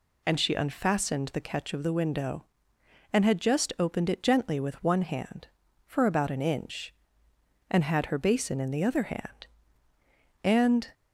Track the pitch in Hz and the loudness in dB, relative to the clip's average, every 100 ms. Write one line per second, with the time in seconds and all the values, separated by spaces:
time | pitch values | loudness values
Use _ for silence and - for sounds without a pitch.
0 | _ _ - 160 - - 143 - 185 196 | _ _ -2 0 0 0 -2 -2 0 0
1 | - 147 139 151 - 147 - 143 156 165 | -2 -2 -4 -6 -6 -6 -6 -4 -2 0
2 | 160 139 135 147 _ _ _ _ _ _ | -2 -2 -4 -8 _ _ _ _ _ _
3 | _ 214 208 185 226 277 - - 170 - | _ 2 4 4 2 2 -2 -2 -2 0
4 | 175 226 - 254 - 143 139 - 165 180 | 0 0 2 2 2 -2 -2 -2 0 0
5 | 165 139 - - - _ _ _ _ - | 0 -4 -6 -14 -20 _ _ _ _ 2
6 | 240 160 143 131 147 143 - - - _ | 2 2 0 0 0 -2 -4 -12 -14 _
7 | _ _ _ _ _ _ _ 190 147 156 | _ _ _ _ _ _ _ 2 4 0
8 | - 143 185 247 - 135 131 143 202 285 | 0 0 2 0 -2 -4 -2 0 0 0
9 | 214 - - - - _ _ _ _ _ | -2 -6 -10 -16 -20 _ _ _ _ _
10 | _ _ _ _ 185 226 240 240 - _ | _ _ _ _ 2 4 4 2 0 _
11 | _ | _